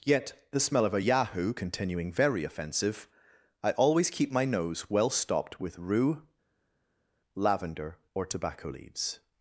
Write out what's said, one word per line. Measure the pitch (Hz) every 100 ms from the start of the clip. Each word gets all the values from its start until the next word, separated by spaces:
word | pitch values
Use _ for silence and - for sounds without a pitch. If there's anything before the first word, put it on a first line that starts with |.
Yet, | 139 143 - - _
the | 139
smell | - 135
of | 107
a | 101
Yahoo | 98 131 113 90 92
continuing | 123 92 - 98 87 85
very | 85 143 104
offensive, | 73 - 78 - 104 107 - _ _ _ _ _
I | 107
always | - 135 160 175
keep | - 139
my | 127
nose | 135 104 85 82 -
well | 104 120
stopped | - - 82 - -
with | 90 87
rue, | 87 107 135 151 _ _ _ _ _ _ _ _ _ _ _
lavender, | - 104 98 90 80 78 82 _
or | 98
tobacco | 92 92 82 - 78
leaves. | 67 - - - - _ _